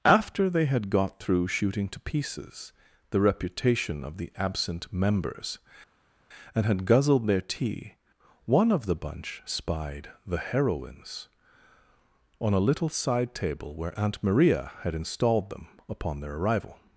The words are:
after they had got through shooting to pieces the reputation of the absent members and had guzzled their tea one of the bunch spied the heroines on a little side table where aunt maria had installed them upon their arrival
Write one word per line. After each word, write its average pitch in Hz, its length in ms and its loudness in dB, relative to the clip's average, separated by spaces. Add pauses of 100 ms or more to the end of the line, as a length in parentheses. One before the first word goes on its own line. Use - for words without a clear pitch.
after 190 440 4
they 165 160 2
had 123 240 0
got 98 320 2
through 90 260 2
shooting 98 420 0
to - 100 -12
pieces - 720 -6 (380)
the 98 100 4
reputation 98 840 2
of 78 140 -10
the 90 180 -8
absent 92 560 -4
members 95 680 0 (960)
and 110 80 2
had 95 220 0
guzzled 127 420 4
their 95 140 2
tea - 540 -6 (500)
one 196 260 4
of 135 140 0
the 87 100 2
bunch 76 480 -10
spied 73 680 -6 (160)
the 87 120 -2
heroines 78 920 -4 (1120)
on 107 140 2
a 95 100 4
little 151 240 2
side 123 460 -2
table 76 420 -6
where 82 240 -6
aunt 104 240 -2
maria 104 480 4 (120)
had 80 120 -2
installed 104 540 0
them - 180 -12 (220)
upon 73 320 -4
their 73 140 -8
arrival 98 440 -2 (160)